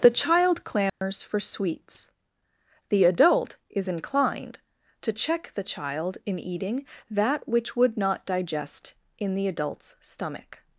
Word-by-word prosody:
The 245 - +11
child 345 +7 +4
clamors 195 -1 -1
for 210 - -2
sweets. 190 -4 +2 0.8
The 200 -3 +5
adult 335 - +5
is 195 -2 -3
inclined 185 +11 -1 0.4
to 225 - 0
check 325 +10 -1
the 200 - -4
child 155 +1 -4
in 195 -3 -3
eating 195 +10 -4 0.2
that 220 +8 +1
which 235 +1 0
would 245 -2 +3
not 195 -1 0
digest 170 -6 -3 0.2
in 200 -3 -2
the 195 +1 -1
adult's 150 -6 -3
stomach. - - -6
200 Hz, 135 wpm, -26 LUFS, 185-240 Hz, 0.8 s, The